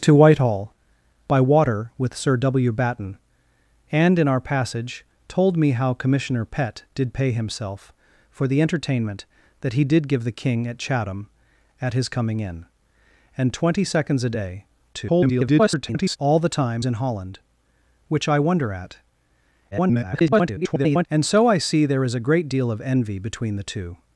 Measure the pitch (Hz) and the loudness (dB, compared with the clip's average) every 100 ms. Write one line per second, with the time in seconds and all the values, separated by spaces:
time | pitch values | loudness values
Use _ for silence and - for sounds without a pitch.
0 | - 147 156 156 123 98 107 _ _ _ | 8 8 8 8 2 -2 -8 _ _ _
1 | _ _ - 139 131 147 143 104 117 - | _ _ 0 2 6 4 4 0 -6 -6
2 | 127 - 147 127 135 131 123 117 123 123 | -6 -2 0 2 0 0 0 0 -4 -4
3 | 98 101 _ _ _ _ _ _ _ 151 | -10 -12 _ _ _ _ _ _ _ 2
4 | 175 180 143 131 - 139 120 117 120 - | 4 4 2 0 0 -2 -2 -6 -8 -12
5 | _ _ - - 190 170 147 123 131 123 | _ _ -6 0 2 2 2 2 -2 0
6 | 131 135 - 123 110 - 120 - _ - | 0 0 0 -4 -4 -4 -6 -6 _ -6
7 | 127 - 135 113 110 - 101 98 - _ | -6 -2 -2 -2 -6 -6 -10 -10 -16 _
8 | _ _ _ - 135 135 160 170 - 127 | _ _ _ -6 0 2 0 0 -2 -2
9 | 110 98 - _ _ _ 135 117 139 165 | -2 -6 -16 _ _ _ -4 0 2 2
10 | 139 135 117 - 135 117 120 120 - 131 | 2 -2 -4 -4 -2 -2 -4 -8 -4 -4
11 | 101 98 101 _ _ _ _ _ 127 127 | -4 -8 -12 _ _ _ _ _ -4 -2
12 | 123 - 113 110 101 85 85 _ _ _ | -4 -4 -2 -4 -6 -10 -16 _ _ _
13 | _ _ _ - 127 - 170 175 185 165 | _ _ _ -2 -2 0 -2 0 0 -2
14 | 147 139 120 113 95 95 _ _ _ - | 0 -2 -2 -4 -8 -10 _ _ _ -12
15 | 104 170 139 127 123 147 214 151 - 117 | 0 2 2 2 2 4 4 0 -4 -2
16 | 190 - 143 160 165 - 123 117 127 110 | -2 -2 2 2 0 -2 -2 -2 -2 -2
17 | 131 107 92 95 _ _ _ _ _ _ | -4 -4 -10 -14 _ _ _ _ _ _
18 | _ 156 - 147 147 180 120 92 90 - | _ -2 0 2 2 0 -2 -6 -12 -18
19 | _ _ _ _ _ _ _ - 185 120 | _ _ _ _ _ _ _ -2 0 0
20 | - - 165 214 - 104 180 156 139 147 | -2 0 2 4 2 -2 -4 0 2 2
21 | 175 156 143 208 233 185 - 156 147 135 | 0 0 2 4 4 2 0 0 2 0
22 | 127 120 117 165 151 131 123 107 131 131 | -2 -2 0 0 0 -2 -2 -4 -2 0
23 | 110 98 107 - 113 101 98 110 87 87 | 0 -6 -8 -6 -6 -6 -8 -10 -10 -14
24 | _ | _